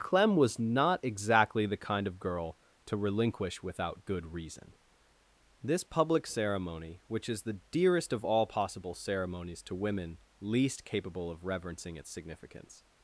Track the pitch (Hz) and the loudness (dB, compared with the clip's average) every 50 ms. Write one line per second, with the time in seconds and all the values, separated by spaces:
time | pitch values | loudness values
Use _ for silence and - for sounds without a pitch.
0 | - - 180 185 208 220 202 165 139 113 - - 117 113 117 131 143 170 185 - | 0 4 4 6 6 6 8 6 6 6 4 0 0 2 2 4 4 4 2 2
1 | - 123 107 101 101 107 117 110 107 - - 113 107 101 101 - - - 104 101 | -2 -4 -4 -2 2 6 8 8 8 6 4 0 0 0 0 -4 -2 -2 0 0
2 | 101 98 90 92 - 92 87 87 85 82 - _ _ _ _ _ _ - 113 104 | 0 -2 -6 -4 -4 -4 -2 -2 -4 -6 -8 _ _ _ _ _ _ -4 -2 0
3 | 101 101 98 107 113 117 - - 98 87 - - - 92 - - 92 85 - 92 | 0 0 2 2 2 0 0 -2 -4 -4 -4 -6 -8 -8 -4 -4 -4 -4 -4 -8
4 | - - 98 90 80 80 82 85 82 76 - - - - - _ _ _ _ _ | -6 -4 -4 -4 -4 -6 -8 -8 -8 -8 -12 -14 -18 -20 -20 _ _ _ _ _
5 | _ _ _ _ _ _ _ _ _ _ _ _ - - 160 180 - _ - 165 | _ _ _ _ _ _ _ _ _ _ _ _ -2 0 0 0 -2 _ 2 2
6 | 160 160 165 160 - - - 117 107 104 101 95 92 85 82 80 80 82 82 92 | 4 6 4 2 2 0 -2 0 2 2 2 0 -2 -4 -6 -8 -10 -12 -14 -16
7 | _ _ 113 107 - - 113 104 - 113 107 95 - _ - 160 180 185 180 170 | _ _ -4 -4 -2 -2 -4 -4 -4 -6 -6 -6 -10 _ 0 4 4 4 4 4
8 | - - 131 107 104 92 110 113 110 - - 110 101 95 - 95 92 90 85 - | 2 0 -4 -2 0 2 4 4 4 2 2 -2 -2 0 -2 -8 -8 -8 -8 -6
9 | - - 98 95 92 90 90 87 87 87 85 - - - 95 90 101 104 101 95 | -4 -2 0 0 0 -2 -4 -6 -8 -10 -10 -12 -8 -8 -4 -2 0 0 0 -2
10 | 87 82 82 - - _ _ _ 101 104 113 127 135 135 - - - - - 104 | -4 -6 -10 -14 -18 _ _ _ -4 0 2 2 2 2 -2 -6 -8 -4 -4 -4
11 | 95 95 85 92 87 85 82 80 85 92 95 90 87 87 87 - - 90 82 76 | -4 -4 -8 -6 -6 -6 -8 -6 -4 -4 -4 -4 -4 -8 -10 -10 -10 -10 -10 -10
12 | 71 - - 90 80 80 80 - - - - - - - - - _ _ _ _ | -12 -12 -12 -12 -10 -12 -14 -14 -16 -18 -16 -18 -18 -18 -20 -20 _ _ _ _